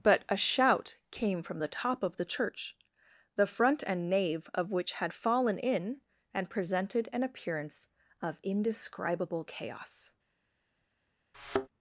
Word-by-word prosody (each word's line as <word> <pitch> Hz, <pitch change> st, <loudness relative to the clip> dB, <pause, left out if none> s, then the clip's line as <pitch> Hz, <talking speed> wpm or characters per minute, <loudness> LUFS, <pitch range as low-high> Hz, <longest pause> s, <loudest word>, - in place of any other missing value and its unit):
But 205 Hz, -3 st, +8 dB
a 200 Hz, -, +3 dB
shout 260 Hz, +6 st, +5 dB, 0.2 s
came 195 Hz, -7 st, -1 dB
from 165 Hz, -2 st, -7 dB
the 150 Hz, -, 0 dB
top 250 Hz, -, -1 dB
of 180 Hz, -1 st, 0 dB
the 175 Hz, -, -2 dB
church, -, -, -2 dB, 0.6 s
the 205 Hz, -, +6 dB
front 245 Hz, +8 st, +4 dB
and 175 Hz, -2 st, -1 dB
nave 175 Hz, -4 st, +1 dB
of 180 Hz, +2 st, -1 dB
which 180 Hz, -1 st, 0 dB
had 170 Hz, -1 st, -2 dB
fallen 235 Hz, -2 st, +2 dB
in 250 Hz, +1 st, -1 dB, 0.3 s
and 190 Hz, -1 st, -2 dB
presented 195 Hz, +4 st, 0 dB
an 245 Hz, -, 0 dB
appearance 160 Hz, -, -4 dB, 0.3 s
of 165 Hz, -2 st, -4 dB
indescribable 185 Hz, -5 st, 0 dB
chaos. -, -, -6 dB
195 Hz, 130 wpm, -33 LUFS, 175-230 Hz, 0.6 s, But